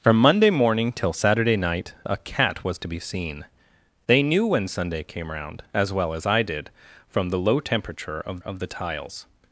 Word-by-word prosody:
From 115 -1 +6
Monday 155 - +8
morning 120 - +3
till 85 -8 -2
Saturday 110 +6 +3
night 90 -2 -3 0.2
a - - -1
Cat - - 0
was 90 0 -3
to 90 - -8
be 85 0 -6
seen: 85 -5 -7 0.6
they 125 +4 +7
knew 165 +10 +3
when 140 - +1
Sunday 85 -4 -5
came 80 -2 -9
round, 75 -1 -9
as 100 -1 +1
well 90 -4 -1
as 80 +2 -6
I 110 +3 +4
did, - - -7 0.4
from 95 -2 -1
the 95 0 -1
low 90 - +2
temperature - - -4
of 90 -1 -9
of 95 +1 -10
the - - -5
tiles. - - -8
95 Hz, 195 wpm, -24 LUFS, 85-115 Hz, 0.6 s, Monday